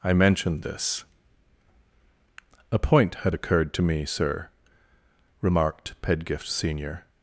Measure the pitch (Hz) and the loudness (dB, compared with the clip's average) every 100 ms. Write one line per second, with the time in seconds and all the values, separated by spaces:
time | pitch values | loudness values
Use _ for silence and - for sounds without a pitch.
0 | 92 90 95 92 92 78 - - - - | 4 6 6 4 0 -4 -6 -8 -6 -8
1 | - _ _ _ _ _ _ _ _ _ | -12 _ _ _ _ _ _ _ _ _
2 | _ _ _ - _ _ _ 110 - 151 | _ _ _ -20 _ _ _ -2 4 4
3 | 98 - 95 82 - 85 78 - 87 78 | 4 0 -2 -2 0 0 2 0 0 0
4 | 71 - 73 80 - _ _ _ _ _ | -4 -2 -2 -2 -10 _ _ _ _ _
5 | _ _ _ _ 95 87 78 - - - | _ _ _ _ 0 2 2 -2 -18 -8
6 | - 80 82 76 - - 82 76 73 78 | -2 -2 -2 -8 -6 -6 -4 -4 -8 -10
7 | _ _ | _ _